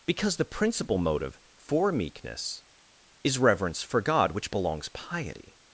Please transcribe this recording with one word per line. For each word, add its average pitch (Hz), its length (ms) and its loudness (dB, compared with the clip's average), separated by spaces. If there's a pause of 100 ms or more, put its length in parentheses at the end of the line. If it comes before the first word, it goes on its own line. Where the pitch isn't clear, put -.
Because 185 320 0
the 160 80 2
principal - 520 0
motive 78 420 0 (160)
for 175 360 0
meekness - 720 -6 (580)
is 135 160 0
reverence 98 440 4
for - 180 0
God, 104 320 2
which 95 180 -4
belongs 82 380 -2
piety. - 680 -10 (180)